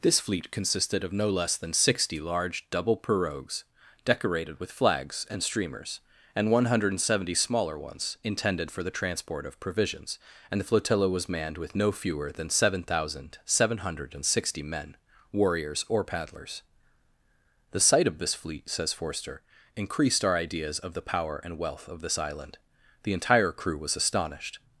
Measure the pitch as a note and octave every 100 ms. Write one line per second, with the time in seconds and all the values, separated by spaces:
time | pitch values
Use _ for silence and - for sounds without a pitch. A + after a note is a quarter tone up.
0 | - - - F#2 - - F#2+ G2 - G2
1 | F#2+ G2+ G#2+ F#2+ E2+ - E2+ - - B2+
2 | - D#2 E2 F2 F2+ - _ F2 F#2 G#2+
3 | - G2+ E2+ C#2+ - - - _ - _
4 | - A#2+ G#2+ E2+ D#2+ D2+ F2+ - A#2+ C#2+
5 | C#2 - - G2 - A2+ E2+ B1 - -
6 | _ _ _ - G#2+ A#2 A#2+ A#2+ G2+ G2
7 | - G#2 F2 E2+ - A#2 E2+ D2+ C#2+ -
8 | - - A2 G2 G#2+ F2 E2 - F#2 -
9 | F#2 E2+ - D2+ D2 - F#2+ G2 G2+ -
10 | - - - - - G2+ F#2+ A2 - G#2
11 | F#2+ F#2 F2 E2+ D#2 D#2 D#2+ G2 G#2 F#2+
12 | F#2+ D2+ D2 - D#2+ - G#2+ F#2 E2+ E2
13 | D#2 C#2+ C#2 - - - A2+ A2 F2+ D2+
14 | C2+ C#2+ - - - - D2+ D#2 D2+ -
15 | _ _ _ G2+ G2 E2+ D2 D2+ - A2
16 | - F2 D#2+ - - - _ _ _ _
17 | _ _ _ _ _ _ _ G#2 - D3
18 | D3 D2+ - - E2 D#2 - - D#2+ -
19 | D#2+ - - - _ - _ - G2 -
20 | C#3 - G2+ F2 E2 E2 D2+ D2+ F#2 E2+
21 | - F2+ D#2+ C#2+ E2+ D#2+ E2 C#2+ - E2+
22 | E2 - D2 D2 C#2+ - _ _ _ _
23 | - F#2+ - A#2+ F#2 - F2+ D2 D2+ D2
24 | - G#2 D#2 D2 - - _ _